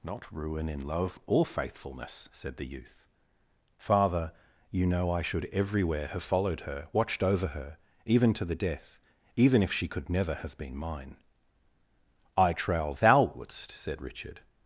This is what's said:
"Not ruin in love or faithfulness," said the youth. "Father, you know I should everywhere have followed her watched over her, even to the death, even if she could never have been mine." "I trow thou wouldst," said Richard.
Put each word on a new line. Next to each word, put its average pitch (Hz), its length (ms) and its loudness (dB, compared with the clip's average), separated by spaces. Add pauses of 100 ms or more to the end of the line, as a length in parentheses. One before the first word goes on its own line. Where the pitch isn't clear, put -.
"Not 92 280 -10
ruin 78 360 -4
in 71 180 -6
love 85 420 -2
or 151 180 4
faithfulness," - 880 -8
said - 240 -10
the 76 100 -8
youth. 65 420 -14 (720)
"Father, 87 540 2 (380)
you 90 160 2
know 90 260 2
I 87 100 0
should 80 240 -2
everywhere 98 640 0
have 90 160 -6
followed 92 380 0
her 71 300 -8
watched - 300 0
over 92 260 2
her, 73 300 -10 (280)
even 117 280 6
to - 120 -2
the 85 100 -2
death, - 440 -6 (360)
even 127 260 8
if 90 100 2
she - 160 -4
could - 220 -6
never 87 260 0
have - 220 -10
been 65 180 -8
mine." 71 420 -8 (1200)
"I 90 160 6
trow 80 400 0
thou 117 320 8
wouldst," - 480 -6
said 67 300 -8
Richard. - 400 -12 (240)